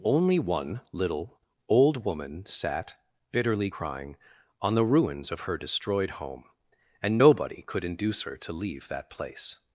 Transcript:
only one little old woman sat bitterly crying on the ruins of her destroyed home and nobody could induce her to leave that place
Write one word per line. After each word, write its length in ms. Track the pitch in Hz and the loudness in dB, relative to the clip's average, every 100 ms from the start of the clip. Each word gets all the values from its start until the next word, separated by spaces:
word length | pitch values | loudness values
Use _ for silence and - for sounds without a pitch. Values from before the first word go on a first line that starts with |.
only 360 | 104 147 185 185 | 4 4 4 2
one 420 | 92 82 69 113 - | 2 0 -2 -8 -8
little 480 | 85 90 78 92 _ _ _ - | -2 0 0 -6 _ _ _ 2
old 360 | 113 143 143 | 6 6 4
woman 400 | 101 78 71 80 98 | -4 -4 -6 -10 -4
sat 480 | - 78 73 - - _ _ _ | -4 -2 -4 -8 -18 _ _ _
bitterly 380 | 120 117 107 101 | -2 0 0 -2
crying 500 | - 80 67 69 - - - _ _ | -4 -6 -6 -10 -16 -20 -20 _ _
on 140 | 101 | 0
the 100 | 110 | 2
ruins 460 | 113 147 110 71 69 | 4 4 2 -4 -6
of 80 | 82 | -6
her 180 | - 82 | -6 -6
destroyed 520 | 73 - - 98 95 | -2 -2 0 -2 -2
home 340 | - 69 64 - _ _ _ _ _ | -6 -10 -12 -16 _ _ _ _ _
and 160 | 104 110 | 0 8
nobody 460 | 143 101 69 - | 8 8 0 -8
could 220 | - 98 | -6 -4
induce 400 | 87 85 107 104 | -4 -2 -2 -2
her 120 | - 67 | -6 -8
to 140 | - | -10
leave 360 | 82 98 69 - | -6 -6 -8 -8
that 220 | 69 - | -10 -10
place 480 | - 67 - - - _ | -10 -10 -6 -8 -8 _